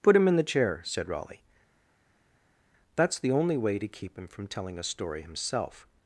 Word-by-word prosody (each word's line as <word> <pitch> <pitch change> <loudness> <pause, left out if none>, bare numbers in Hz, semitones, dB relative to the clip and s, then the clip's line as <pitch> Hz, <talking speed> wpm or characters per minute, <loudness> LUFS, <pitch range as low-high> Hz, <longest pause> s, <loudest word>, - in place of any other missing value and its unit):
"Put 205 -1 +10
him 195 -1 +8
in 180 - +6
the 165 - +5
chair," 135 -6 +1
said - - -3
Raleigh. - - -8 1.5
"That's - - +3
the 130 - +1
only 155 +3 +3
way 110 -5 0
to 105 - -5
keep 95 -2 -13
him 90 - -11
from 100 -1 -11
telling 95 -3 -8
a - - -9
story 75 -2 -4
himself. 80 -1 -4
105 Hz, 190 wpm, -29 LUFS, 95-155 Hz, 1.5 s, Put